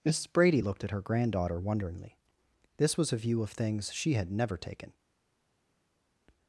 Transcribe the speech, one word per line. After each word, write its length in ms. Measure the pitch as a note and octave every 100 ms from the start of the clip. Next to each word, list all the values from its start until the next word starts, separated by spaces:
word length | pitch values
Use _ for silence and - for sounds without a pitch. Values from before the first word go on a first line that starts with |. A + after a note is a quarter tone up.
Missus 220 | D#3 D#3
Brady 380 | - - F3 C#3+
looked 240 | G2+ F#2+
at 80 | G2
her 80 | G2
granddaughter 600 | F#2+ A#2 A#2+ G2+ F2 E2+
wonderingly. 580 | F#2+ G#2+ F#2 E2 F#2 _ _ _ _ _ _ -
This 200 | D3+ -
was 160 | D#3+
a 40 | A#2
view 260 | A2+ A#2
of 80 | G#2+
things 420 | - A2+ G#2+ F#2+
she 220 | - D#3+
had 160 | A#2+ F2+
never 260 | G2+ A#2 F2
taken. 360 | - - - _ _ _ _ _ _ _ _ _ _ _ _ _ - _